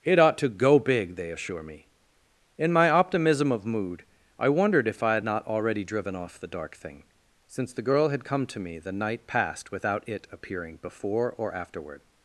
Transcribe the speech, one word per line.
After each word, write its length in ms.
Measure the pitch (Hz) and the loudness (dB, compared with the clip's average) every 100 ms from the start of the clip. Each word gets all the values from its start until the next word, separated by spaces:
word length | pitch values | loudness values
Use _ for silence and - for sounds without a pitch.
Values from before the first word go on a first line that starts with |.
It 160 | 160 180 | 4 8
ought 180 | 160 - | 6 6
to 100 | 139 | -2
"go 300 | 95 131 147 | 2 6 6
big," 360 | 143 123 90 | 6 0 0
they 160 | 90 85 | -6 -8
assure 320 | 82 - 87 | -8 -8 -8
me. 240 | 78 78 _ _ _ _ _ _ _ - | -10 -16 _ _ _ _ _ _ _ -4
In 160 | 160 | 2
my 160 | 170 165 | 4 6
optimism 600 | 160 185 180 160 143 147 | 6 4 2 2 2 2
of 140 | 117 | 0
mood, 380 | 104 113 95 87 - _ _ - | -2 -4 -4 -8 -16 _ _ -2
I 100 | 123 | 0
wondered 380 | 151 208 175 110 | 2 4 4 2
if 160 | 101 | 0
I 100 | 113 | 0
had 120 | 110 | 0
not 240 | 110 107 - | 0 -4 -2
already 360 | 110 110 104 | -2 0 -2
driven 320 | 95 107 95 | -4 -6 -4
off 240 | 92 85 - | -8 -10 -12
the 80 | 87 | -10
Dark 280 | 92 78 | -8 -10
Thing, 280 | - 80 71 - _ _ _ _ | -12 -16 -16 -20 _ _ _ _
since 260 | - 123 | -8 -6
the 100 | - | -4
girl 280 | 113 139 151 | 0 2 2
had 160 | 139 | -2
come 220 | - 143 123 | -2 -4 -4
to 120 | 110 | -6
me 180 | 90 82 | -8 -8
the 140 | 87 | -8
night 340 | 98 107 117 - | -4 -4 -4 -2
past 460 | 123 90 - - | -2 -2 -6 -10
without 360 | 95 107 104 - | -4 -2 -2 -4
It 200 | 104 - | -10 -10
appearing 460 | - - 92 82 80 | -18 -8 -8 -8 -12
before 500 | 90 - 101 110 120 | -14 -8 -4 0 -2
or 220 | - 107 | -4 -6
afterward. 480 | 90 87 90 73 71 _ _ | -6 -8 -12 -12 -16 _ _